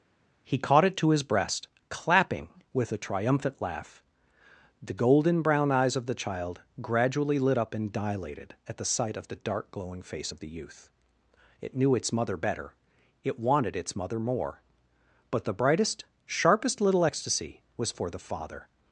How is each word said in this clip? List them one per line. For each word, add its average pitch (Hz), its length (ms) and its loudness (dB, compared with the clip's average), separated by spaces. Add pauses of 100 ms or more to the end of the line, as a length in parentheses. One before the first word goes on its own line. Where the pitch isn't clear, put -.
(460)
He 131 140 0
caught 147 240 6
it 190 140 2
to 156 120 2
his 151 140 2
breast, - 440 -2 (220)
clapping 156 580 0 (240)
with 123 200 0
a 107 60 -4
triumphant 127 640 0
laugh. 85 440 -8 (760)
The 107 140 -10
golden 151 480 4
brown 147 300 2
eyes 131 240 2
of 120 100 -4
the 127 80 -4
child 90 460 -6 (200)
gradually 131 600 0
lit 131 180 4
up 110 160 -2
and 107 180 -4
dilated 101 600 -6 (140)
at - 100 -10
the 107 60 -6
sight 110 320 -2
of 95 100 -8
the - 160 -12
dark 104 300 -4
glowing 90 320 -10
face - 280 -8
of 80 100 -14
the 80 80 -10
youth. 78 420 -14 (720)
It - 140 -10
knew 131 200 4
its - 160 -2
mother 113 240 0
better, 80 380 -4 (500)
it 131 160 -4
wanted 120 340 2
its - 220 -6
mother 92 240 -4
more. 110 420 -4 (680)
But 113 160 -2
the 104 80 -2
brightest, 143 500 2 (220)
sharpest 214 560 2
little 190 240 4
ecstasy - 580 -2 (140)
was - 160 -2
for 90 180 -4
the 87 80 -10
father. 80 480 -10 (240)